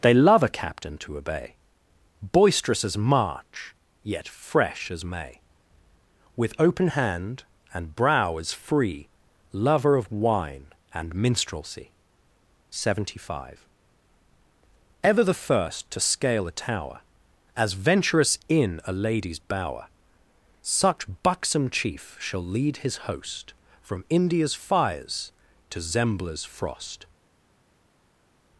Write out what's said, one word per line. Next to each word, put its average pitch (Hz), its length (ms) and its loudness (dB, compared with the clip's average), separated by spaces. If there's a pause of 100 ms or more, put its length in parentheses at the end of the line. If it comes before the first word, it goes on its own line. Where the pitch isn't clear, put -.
They 123 140 8
love 175 260 8
a 123 80 2
captain 80 500 -8
to 76 180 -10
obey, 71 360 -8 (680)
Boisterous 165 600 4
as 98 140 -4
March, 104 760 0 (280)
yet 98 240 -6
fresh - 640 -2
as 85 140 -8
May; 85 360 -10 (920)
With 117 240 -2
open 175 280 4
hand, 113 580 -2 (300)
and 82 240 -8
brow 117 400 2
as 80 160 -6
free, 101 560 -2 (420)
Lover 139 460 2
of 120 120 -2
wine 95 580 -2 (260)
and 82 220 -6
minstrelsy; - 760 -2 (760)
seventy - 560 -4
five 67 320 -10 (1400)
Ever 214 220 6
the 185 100 4
first - 560 -2
to - 100 -8
scale 113 460 0
a 85 60 -6
tower, 73 480 -6 (560)
As 107 180 0
venturous 160 640 4 (100)
in 107 380 2
a 95 60 -4
lady's 95 480 -2
bower: 82 460 -6 (760)
Such - 460 0 (160)
buxom 156 480 0
chief - 480 -6
shall 92 240 -6
lead 123 340 -2
his - 200 -4 (100)
host - 460 -10 (280)
From 92 280 -8
India's 170 440 2
fires 104 760 -2 (400)
to 87 80 -8
Zembla's 87 640 -2
frost. - 640 -10 (1500)